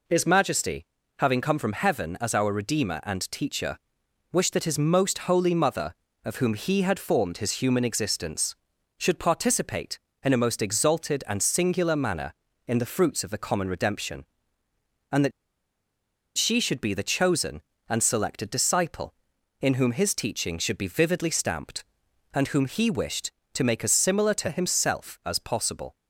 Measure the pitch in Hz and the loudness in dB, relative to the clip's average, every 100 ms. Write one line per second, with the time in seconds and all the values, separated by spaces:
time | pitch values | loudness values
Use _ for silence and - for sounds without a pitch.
0 | _ 170 165 190 185 151 92 71 - _ | _ 2 4 4 4 -2 -2 -6 -10 _
1 | _ - 139 127 143 151 110 104 202 123 | _ 0 2 2 2 0 0 0 0 0
2 | 82 90 113 107 104 101 104 151 107 80 | -4 -4 0 2 2 0 -2 0 0 -2
3 | - 95 - - 143 - 73 - _ _ | -4 -6 -6 -6 -4 -4 -6 -6 _ _
4 | _ _ _ 170 185 180 165 147 151 180 | _ _ _ 0 0 0 -2 0 2 2
5 | 190 - - 180 180 170 143 - 78 - | 2 -2 2 2 4 2 0 0 -6 -8
6 | _ _ 113 - 123 107 - 196 185 190 | _ _ -8 0 0 0 0 2 2 0
7 | - 151 92 85 107 - 131 123 120 - | 0 0 0 -2 -4 -2 0 2 0 -2
8 | 104 - 82 78 - - _ _ _ _ | -2 -2 -4 -4 -6 -6 _ _ _ _
9 | - 170 180 165 247 - 160 90 - - | 0 2 2 2 2 0 -2 -6 -8 -14
10 | _ _ 139 127 120 - 107 - 151 160 | _ _ 2 4 2 0 -2 2 2 2
11 | - 143 - 101 - - 180 180 170 156 | -2 -4 -2 -2 0 2 2 2 2 0
12 | 123 85 71 - _ _ - 120 117 - | 0 -2 -6 -10 _ _ -2 0 0 2
13 | 170 - 101 104 - 107 95 90 107 82 | 2 2 -6 -8 -2 -2 0 0 0 -2
14 | - 69 - _ _ _ _ _ _ _ | -8 -10 -14 _ _ _ _ _ _ _
15 | _ 143 139 _ _ _ _ _ _ _ | _ 0 0 _ _ _ _ _ _ _
16 | _ _ _ - - 233 - 143 110 98 | _ _ _ -2 0 0 0 -2 -2 -2
17 | - - 185 170 - 73 _ _ _ 113 | -2 2 2 2 -2 -6 _ _ _ 0
18 | - 113 95 - 107 135 - 180 175 - | 2 2 -2 -4 -6 -2 2 2 0 -6
19 | - _ _ _ _ _ 135 127 123 120 | -12 _ _ _ _ _ 0 4 2 2
20 | 202 - 113 - 92 82 - 104 95 - | 0 0 -4 -4 -4 -2 -4 -2 -2 0
21 | 165 175 165 - - 80 - - - _ | 2 2 0 -2 -2 -4 -8 -14 -14 _
22 | _ _ _ 143 139 120 131 - 226 131 | _ _ _ -2 2 2 0 0 0 0
23 | 73 - - _ _ - 123 117 110 - | -2 -4 -8 _ _ 0 0 2 2 2
24 | - 202 214 208 185 160 180 - 147 98 | 2 2 2 0 -2 -2 -2 0 0 -2
25 | - - - 90 - 113 - 80 67 _ | -8 -10 -4 -4 -2 -2 -2 -6 -10 _